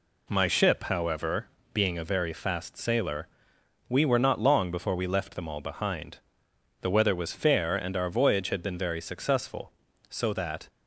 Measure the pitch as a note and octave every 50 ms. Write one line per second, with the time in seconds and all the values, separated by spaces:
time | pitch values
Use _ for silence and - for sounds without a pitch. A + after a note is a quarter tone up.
0 | _ _ _ _ _ _ G#2 G2 F#2+ F2+ - - G3 F#3 B2+ - - - G2 F2
1 | E2+ E2+ D#2+ D#2 - D#2+ E2+ G2+ A2 - _ _ _ _ _ G#2+ G2+ F#2 F2 E2+
2 | E2 E2+ G2 F#2+ F2 E2 D#2+ - - G2 F2+ E2+ - - _ - - A#2+ A#2 A#2
3 | G2 D#2 D2 D2+ D#2+ _ _ _ _ _ _ _ _ _ _ _ _ _ A#2+ C3+
4 | D#3 C#3+ A#2+ A#2+ B2+ C3+ C3 - G#2+ C3 D3 A#2 F#2 F2+ E2+ E2+ - G#2+ F#2 F2+
5 | F#2 F2+ F#2+ G2 - - - - E2+ D#2+ D2+ D2 C#2+ D#2 D#2 - G#2+ G2+ F2+ D#2
6 | D2+ D2+ - - _ _ _ _ _ _ _ _ _ _ _ _ - F#2+ F#2+ G#2+
7 | A2 G#2+ F#2+ F2 E2+ - - - - D3+ C#3+ G2+ E2 E2 F2+ G2 - F#2 F#2+ F#2
8 | F2+ F2+ F2 A#2 C#3 C3+ G#2+ G2 F#2+ - A2 F#2 - G2 F2+ F2 F#2 F2 E2 E2
9 | - - F#2 - - - C#3 B2+ - - - - - - _ _ _ _ _ _
10 | _ _ - - - A2 G2+ F#2+ F2 D#2+ D#2 - - - _ _ _